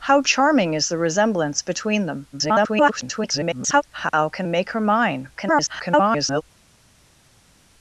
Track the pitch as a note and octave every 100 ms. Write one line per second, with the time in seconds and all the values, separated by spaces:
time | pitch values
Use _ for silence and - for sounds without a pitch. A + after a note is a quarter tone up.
0 | - C#4 C#4 - C#4+ C#4+ F3 D#3 - E3
1 | E3 F3 A3 F#3+ D3 D3 - F3+ G#3+ G#3+
2 | F3 C#3 C#3 C#3 D3+ E3 G#3+ G#3+ C#4+ -
3 | B3 - G#3+ - E3+ - - C#4 D4 -
4 | F3+ D#3 D#3 - F3+ E3+ G3 A3+ G#3+ A3
5 | F#3+ C3+ C3 - G3+ D#4 - - - D4+
6 | G3+ - C#3 C#3 - _ _ _ _ _
7 | _ _ _ _ _ _ _ _